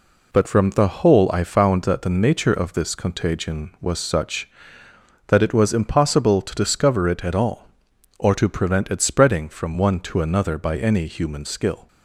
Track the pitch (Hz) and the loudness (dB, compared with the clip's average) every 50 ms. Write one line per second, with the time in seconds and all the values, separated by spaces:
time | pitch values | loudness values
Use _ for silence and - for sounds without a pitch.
0 | _ _ _ _ _ _ - 101 95 - - 107 95 98 - - 104 92 - - | _ _ _ _ _ _ 0 0 0 4 2 2 2 4 2 2 2 2 0 2
1 | - 170 151 107 95 92 - 87 85 - - 110 101 98 92 90 - 98 - - | 4 6 6 6 6 2 0 -4 -4 0 2 2 4 4 2 0 0 -2 -2 -2
2 | - 95 90 90 104 135 160 - - 123 - 92 90 90 - 90 80 - - - | -2 -2 -2 0 0 0 0 0 0 -2 0 0 -4 -4 -4 -4 -4 -4 -6 -6
3 | - 95 87 - - 85 82 80 - - 80 78 78 78 _ _ - 87 85 - | -6 -6 -6 -4 -4 -4 -4 -4 -6 -8 -8 -8 -10 -12 _ _ -6 -6 -6 -6
4 | - - - 80 76 - - - - _ _ - - - - - - - - _ | -6 -2 -2 -2 -2 -4 -8 -12 -12 _ _ -20 -20 -20 -20 -20 -20 -20 -20 _
5 | _ _ _ _ _ - - 104 107 - - 113 107 101 117 117 104 - - 147 | _ _ _ _ _ 0 2 2 2 2 2 2 2 2 2 -2 -2 2 2 2
6 | 147 143 - 151 120 110 101 95 - - - 110 104 - - - - 113 107 101 | 2 2 0 2 2 4 2 2 0 -4 -4 -4 -2 -2 0 0 0 0 2 2
7 | 87 87 87 - - 87 82 92 120 110 - - - _ _ _ _ _ _ _ | 0 0 -2 -2 -4 -2 -2 0 -2 -2 -4 -10 -18 _ _ _ _ _ _ _
8 | _ _ _ _ - 104 98 - 113 95 - - 101 87 95 95 101 - 98 87 | _ _ _ _ 0 0 2 2 0 -2 0 -2 -2 0 0 0 0 -2 -4 -2
9 | - - - - 135 135 110 80 78 76 - - - 82 82 87 95 101 95 85 | -2 -2 4 4 4 4 4 -2 -6 -10 -10 -8 -8 -6 -2 0 2 2 2 0
10 | - - - 95 80 80 87 101 95 85 78 76 - 82 78 71 - 110 107 95 | -6 -4 -2 -2 0 0 0 0 0 -2 -4 -4 -4 -4 -4 -2 0 0 0 0
11 | 80 76 - - 85 76 76 73 73 - - - - 98 80 - - _ _ _ | 0 -4 -6 -6 -6 -4 -4 -8 -10 -12 -8 -2 -2 -2 -2 -4 -14 _ _ _